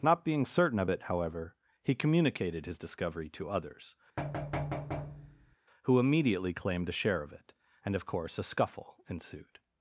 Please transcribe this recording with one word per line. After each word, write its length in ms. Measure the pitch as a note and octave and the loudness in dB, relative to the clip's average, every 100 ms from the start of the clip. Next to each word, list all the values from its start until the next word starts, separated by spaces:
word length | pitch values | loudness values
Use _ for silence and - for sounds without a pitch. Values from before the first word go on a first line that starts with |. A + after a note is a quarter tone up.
Not 220 | D3+ E3+ | 6 4
being 200 | E3 D3+ | 4 2
certain 340 | C3 - F3 A2 | 2 4 4 4
of 120 | F2+ | 2
it, 140 | F2+ | 0
however, 540 | - F2+ E2+ E2 E2 _ _ _ | 0 0 0 -4 -8 _ _ _
he 120 | - | -2
communicated 720 | B2+ D#3 E3 D3+ - F2+ E2 | 2 4 6 4 2 -2 -2
his 140 | D#2 E2 | -6 -8
discovery 520 | E2 - F2 E2 D#2 | -10 -4 -4 -2 -8
to 180 | - E2 | -8 -2
others, 460 | F2+ D#2 - - - _ - D3 C#3+ C#3+ D3+ C#3+ D3 - D3+ - - - - _ _ _ _ | -2 -4 -16 -20 -20 _ -8 -6 -6 -4 -4 -4 -6 -6 -8 -8 -12 -18 -20 _ _ _ _
who 160 | - B2+ | 2 4
immediately 540 | C3 D#3 C#3 F#2 F#2 | 6 4 4 2 0
claimed 340 | F2 G2+ F2+ E2+ | -2 -2 0 -2
a 60 | |
share 280 | - A2 F2 | 0 0 0
of 100 | D2 | -4
it, 220 | - _ _ _ _ | -14 _ _ _ _
and 100 | G2+ | -4
of 120 | F#2+ - | -4 -2
course 320 | F#2 E2 - | -4 -4 -6
a 60 | |
scuffle 540 | G2+ - A2 - - - - | -4 0 0 -2 -16 -20 -10
ensued. 520 | E2 - D#2 - - _ _ | -10 -10 -16 -16 -20 _ _